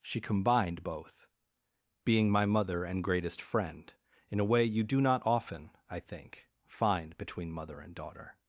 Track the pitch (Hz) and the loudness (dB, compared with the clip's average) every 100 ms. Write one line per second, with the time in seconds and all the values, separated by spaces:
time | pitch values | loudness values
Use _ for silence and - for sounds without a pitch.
0 | - 120 - 101 104 120 90 87 90 80 | -6 -6 0 2 4 4 2 -4 -6 -6
1 | - _ _ _ _ _ _ _ _ _ | -10 _ _ _ _ _ _ _ _ _
2 | - 113 107 101 101 107 95 87 90 92 | 2 4 6 4 4 2 2 -2 -2 -2
3 | 87 90 85 - - 113 90 78 - _ | 0 0 0 -8 -4 -2 -2 -10 -20 _
4 | _ _ _ 104 104 120 117 107 107 135 | _ _ _ -2 2 4 4 0 2 2
5 | 135 127 113 117 - 80 73 _ _ 87 | 4 2 2 0 0 -12 -12 _ _ -12
6 | - 82 - - _ _ _ - 110 90 | -10 -14 -12 -20 _ _ _ -2 0 0
7 | 80 - - - 85 80 78 73 71 87 | -4 -12 -10 -8 -6 -8 -8 -12 -14 -12
8 | 76 69 - - | -14 -14 -18 -20